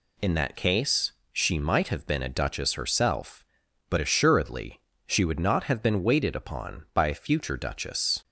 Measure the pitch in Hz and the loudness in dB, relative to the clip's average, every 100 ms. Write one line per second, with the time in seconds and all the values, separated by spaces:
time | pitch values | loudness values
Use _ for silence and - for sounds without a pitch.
0 | _ _ 98 82 71 - 92 95 143 - | _ _ 0 2 0 0 0 2 0 -2
1 | - _ _ - - 80 76 120 196 76 | -2 _ _ -4 0 0 2 2 0 -4
2 | - 73 64 64 69 - 67 - 60 - | -2 -2 -2 -2 -2 -2 -4 -4 -4 0
3 | 117 67 - - _ _ _ _ _ 85 | 0 0 -6 -20 _ _ _ _ _ -2
4 | 76 - 156 123 73 60 52 - _ _ | 0 4 4 4 2 -6 -8 -14 _ _
5 | - - 87 76 87 143 170 117 113 104 | -2 2 2 2 2 2 0 0 2 2
6 | 92 147 127 - - 71 50 50 - - | 2 2 0 -4 -8 -8 -8 -12 -2 0
7 | 78 71 - 156 - 65 64 - - - | 2 -2 -2 -2 -2 -6 -6 -6 -8 -4
8 | - - _ | -2 -4 _